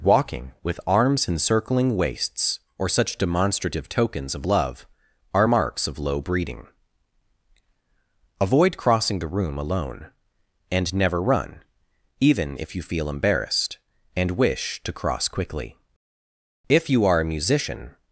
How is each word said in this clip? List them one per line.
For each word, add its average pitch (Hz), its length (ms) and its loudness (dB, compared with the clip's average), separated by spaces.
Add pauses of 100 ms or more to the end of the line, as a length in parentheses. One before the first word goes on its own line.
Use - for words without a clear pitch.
Walking 95 520 0 (100)
with 85 240 -4
arms 127 420 2
encircling 113 640 0
waists, - 640 -2 (200)
or 95 100 0
such - 300 0
demonstrative 87 680 0
tokens 78 460 -2
of 73 140 -6
love, 80 420 0 (460)
are 104 120 6
marks 110 440 2
of 78 100 -6
low 71 240 -2
breeding. 87 460 -4 (1700)
Avoid 143 380 4
crossing 110 400 2
the 82 160 -6
room 82 240 -2
alone, 73 480 -4 (640)
and 90 240 -2
never 92 260 2
run, 95 420 -2 (580)
even 101 400 2
if - 160 -8
you 87 80 -4
feel 78 260 -2
embarrassed, 73 680 -2 (360)
and 90 160 0
wish 90 520 -2
to - 80 -6
cross - 360 -4
quickly. 76 480 -6 (920)
If 160 220 2
you 117 140 4
are 85 160 4
a 80 40 0
musician 78 720 -2 (160)